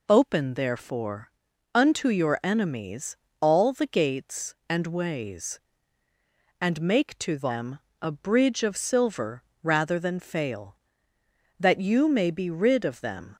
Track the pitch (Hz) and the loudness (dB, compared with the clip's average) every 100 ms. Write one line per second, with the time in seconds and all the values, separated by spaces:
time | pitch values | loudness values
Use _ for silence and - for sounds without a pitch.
0 | - 208 277 175 135 127 131 120 - 123 | 6 4 6 0 -2 -2 -2 -4 -6 -6
1 | 107 104 110 _ _ _ _ 240 285 302 | -6 -8 -12 _ _ _ _ 2 4 4
2 | 269 196 156 143 180 220 185 123 98 110 | 0 2 2 0 0 0 -2 -4 -8 -10
3 | - - _ _ 156 160 233 262 302 196 | -12 -16 _ _ 4 4 4 0 -2 0
4 | 147 135 - - - _ _ 170 170 170 | 0 -2 -8 -12 -12 _ _ -4 -2 -4
5 | 175 143 107 87 - - _ _ _ _ | -4 -6 -10 -10 -12 -14 _ _ _ _
6 | _ _ _ _ _ _ 180 156 170 233 | _ _ _ _ _ _ -4 -2 0 2
7 | 302 - - 147 135 117 120 143 _ _ | 0 -6 -6 -4 -2 -4 -8 -12 _ _
8 | 165 147 190 233 269 233 220 190 - 247 | -8 -6 0 4 4 0 -4 -4 -2 0
9 | 240 - 110 123 _ _ 160 156 156 175 | 0 -2 -8 -8 _ _ 0 2 2 -2
10 | 175 180 - 170 143 104 101 _ _ _ | -2 -6 -6 -6 -4 -6 -12 _ _ _
11 | _ _ _ _ _ _ 190 180 196 233 | _ _ _ _ _ _ 2 4 2 2
12 | 311 262 175 160 180 165 226 262 165 123 | 4 4 2 0 -6 0 2 2 0 -4
13 | 117 95 85 | -8 -8 -12